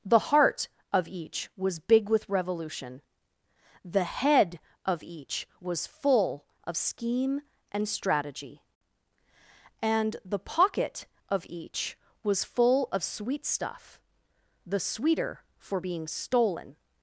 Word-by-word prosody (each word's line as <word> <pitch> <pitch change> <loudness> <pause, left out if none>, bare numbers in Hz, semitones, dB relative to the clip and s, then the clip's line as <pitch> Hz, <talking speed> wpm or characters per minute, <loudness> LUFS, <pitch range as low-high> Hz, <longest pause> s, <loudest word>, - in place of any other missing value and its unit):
The 225 +3 +6
heart 295 +6 +4 0.2
of 180 -3 +2
each 170 -4 -7
was 190 -3 -2
big 220 +4 +5
with 220 -1 +2
revolution, 165 -9 -4 0.8
the 185 +1 +1
head 200 - +3 0.2
of 180 -4 -1
each 160 -5 -7
was 175 -2 0
full 255 - +1 0.2
of 170 -1 -4
scheme 255 - +1 0.3
and 210 0 -1
strategy, 150 -9 -1 1.2
and 220 0 +1
the 200 +2 -3
pocket 350 - +1 0.2
of 195 -3 -1
each 170 -1 -6 0.3
was 200 -3 +2
full 250 +2 +3
of 195 -3 -1
sweet 270 +8 +1
stuff, 485 +1 -1 0.7
the 200 +1 -1
sweeter 325 - +2
for 190 -2 -5
being 175 -3 -6
stolen. 195 - 0
200 Hz, 115 wpm, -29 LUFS, 175-240 Hz, 1.2 s, The